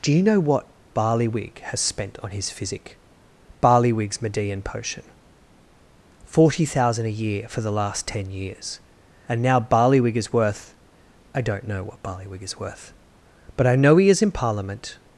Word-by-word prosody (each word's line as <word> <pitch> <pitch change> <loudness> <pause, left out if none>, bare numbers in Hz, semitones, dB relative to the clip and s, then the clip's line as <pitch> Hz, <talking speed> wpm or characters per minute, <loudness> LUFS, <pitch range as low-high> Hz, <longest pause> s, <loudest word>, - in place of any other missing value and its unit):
"Do 145 - +1
you 165 +5 +4
know 215 -1 +5
what 145 -6 +1 0.3
Barlywig 115 0 -1
has - - -7
spent - - -2
on - - -9
his 100 -3 -4
physic; - - -10 0.6
Barlywig's 120 -4 +4
Medean 100 -3 -5
Potion? - - -8 1.2
Forty 160 0 +4
thousand 120 -5 0
a - - -2
year 110 0 -5
for 120 - -6
the 110 -2 -4
last 100 -2 -3
ten 100 -4 -6
years, 95 0 -9 0.5
and 120 0 -2
now 130 0 +4
Barlywig 120 +1 +4
is 110 -3 -3
worth; 105 -3 -1 0.6
I - - 0
don't 110 +2 -5
know 100 -3 -6
what - - -15
Barlywig 95 0 -12
is 95 - -8
worth; - - -12 0.6
but 130 - +3
I 125 - +5
know 140 +4 +7
he 195 +2 +7
is 195 +1 +6
in 210 - +4
Parliament." 105 - -5
115 Hz, 160 wpm, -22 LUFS, 100-125 Hz, 1.2 s, know